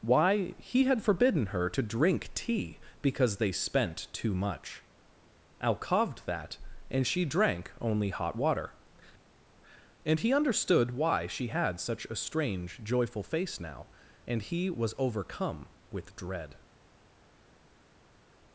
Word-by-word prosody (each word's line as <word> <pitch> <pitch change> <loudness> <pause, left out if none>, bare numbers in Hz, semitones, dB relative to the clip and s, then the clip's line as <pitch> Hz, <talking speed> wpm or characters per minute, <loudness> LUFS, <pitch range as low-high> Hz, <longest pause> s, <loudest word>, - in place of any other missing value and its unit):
Why, 175 - +4
he 260 +2 +3
had 260 -4 +3
forbidden 200 - +4
her 90 -2 0
to - - 0
drink 120 - +2
tea 235 -3 -2 0.2
because 130 -6 +3
they 105 -3 +2
spent - - 0
too 110 -4 -1
much 100 0 -4 0.8
alcoved - - +1
that, - - -5 0.3
and 130 0 +1
she 180 +8 +2
drank 95 - +1
only 105 -3 +1
hot - - -3
water. - - 0 1.3
And 155 +1 +3
he 230 +4 +3
understood 200 - +4
why 155 +6 +1
she 125 -2 -4
had 90 -5 0
such 115 -1 -3
a 110 - -7
strange, 105 - -2
joyful 115 -2 0
face 170 +3 -2
now, 80 -6 -11 0.4
and 115 -3 -1
he 175 - -2
was 115 -10 -1
overcome 120 -7 -3 0.2
with - - -9
dread. - - -8
125 Hz, 125 wpm, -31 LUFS, 105-175 Hz, 1.3 s, Why